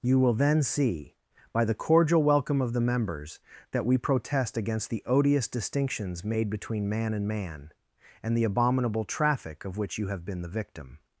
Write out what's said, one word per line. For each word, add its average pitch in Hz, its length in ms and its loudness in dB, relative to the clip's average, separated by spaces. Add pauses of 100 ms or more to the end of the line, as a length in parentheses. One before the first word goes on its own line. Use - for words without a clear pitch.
You 127 140 4
will 127 160 4
then 143 300 4
see, 92 520 -2 (380)
by 117 100 2
the 107 120 2
cordial 160 480 4
welcome 147 360 2
of 123 140 0
the 123 80 0
members, 104 580 -2 (320)
that 117 140 -2
we 127 140 4
protest 131 580 -2
against 110 320 -2
the 110 160 -4
odious 143 420 2
distinctions 110 760 -4
made 110 260 0
between 104 400 -2
man 110 240 -2
and 104 140 -2
man, 85 440 -6 (520)
and 113 120 0
the 117 80 2
abominable 117 640 2
traffic 143 580 -2
of 95 140 -6
which 104 220 -4
you 104 80 -2
have 92 180 -6
been 92 160 -4
the 87 80 -6
victim." 80 480 -8 (220)